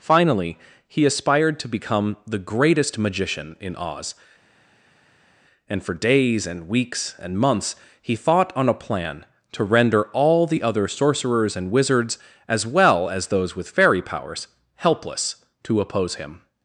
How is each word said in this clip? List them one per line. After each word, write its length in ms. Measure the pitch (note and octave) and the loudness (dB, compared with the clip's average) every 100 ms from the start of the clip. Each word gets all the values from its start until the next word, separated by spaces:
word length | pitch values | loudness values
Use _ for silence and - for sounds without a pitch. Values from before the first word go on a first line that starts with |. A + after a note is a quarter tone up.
Finally, 560 | - D#3+ E3+ A2 E2+ E2 - _ _ | 4 4 6 2 -2 -8 -20 _ _
he 180 | - | 0
aspired 540 | C#3+ - - C#3+ D#3+ D3+ | 2 2 0 2 2 -2
to 80 | B2 | -6
become 500 | A2 - G#2+ G#2 G2+ | -8 -2 0 0 -4
the 140 | - G#2+ | -6 -8
greatest 580 | F2+ G#2+ D3+ D#3+ C3+ A2+ | -4 0 2 2 0 -2
magician 580 | G#2 F2+ F2+ - D2+ D#2+ | -4 -2 -6 -6 -10 -12
in 160 | F#2 | -12
Oz, 400 | - F2 C#2+ - - _ _ _ _ _ _ _ _ _ _ _ _ _ _ _ | -8 -8 -8 -12 -16 _ _ _ _ _ _ _ _ _ _ _ _ _ _ _
and 140 | G2+ | -6
for 100 | - | -4
days 540 | E2 A2 C3+ B2+ A2 F#2 | -2 2 2 2 0 -4
and 220 | F2 E2 | -10 -2
weeks 480 | A#2+ A#2+ - - - | -2 -2 -6 -10 -10
and 200 | F2 F#2 | -6 0
months 360 | C#3 G#2+ - - - _ | 0 0 -4 -12 -20 _
he 140 | - | -6
thought 420 | A2+ - E3+ F3+ | -2 2 2 0
on 140 | - C3 | 0 0
a 60 | |
plan 500 | A2 - G2+ E2 D2 - _ _ | 0 -4 -4 -4 -10 -18 _ _
to 120 | - | -6
render 440 | G2+ A#2 A#2+ G#2+ G#2 | 2 4 6 4 2
all 380 | B2 D3+ E3+ E3+ | 0 2 4 2
the 160 | D#3+ | 0
other 240 | A#2 G#2 | 0 0
sorcerers 680 | G2 - C#3+ C#3 B2+ A#2 G#2+ | -2 0 0 2 0 0 0
and 160 | G2 F#2 | -2 0
wizards, 480 | A#2+ C3+ B2+ A#2 - - _ - | 0 4 2 0 -8 -14 _ -4
as 180 | A2 G#2+ | -2 0
well 420 | D#3 F#3 F#2 F2 | 4 4 4 0
as 200 | F#2+ - | -4 -2
those 260 | G2 F2+ | 0 0
with 160 | F#2+ E2+ | -6 -4
fairy 300 | - F#3 F#2+ | 2 4 4
powers, 480 | - D#2 C2+ - - _ _ | -2 -10 -8 -12 -14 _ _
helpless 680 | _ F3 D#3 E2 - - - _ _ | _ 0 0 -4 -8 -8 -10 _ _
to 180 | - G#2+ | -2 -2
oppose 360 | G2 G2+ F2+ - | 0 -2 -4 -6
him. 260 | D2+ E2+ _ _ | -12 -14 _ _